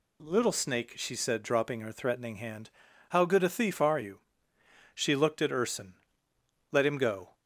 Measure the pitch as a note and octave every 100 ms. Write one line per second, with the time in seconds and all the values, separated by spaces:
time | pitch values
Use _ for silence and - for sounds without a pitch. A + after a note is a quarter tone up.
0 | _ _ D3+ G3 A#3 - - A#2+ A2+ -
1 | - A#2+ - A2+ G#2 A#2 A2+ A#2 A2 -
2 | B2 A#2+ A#2+ G#2 A#2 A2 A2+ _ - -
3 | _ F3 F3 F#3+ F3+ - A3 - D3+ D#3
4 | G#2 F#2+ _ _ _ _ _ - - -
5 | - C#3 D3+ D3+ D3 C3+ A#2 - G2 F2+
6 | _ _ _ _ _ _ _ C#3+ C#3+ C#3+
7 | B2 G2 F2+ _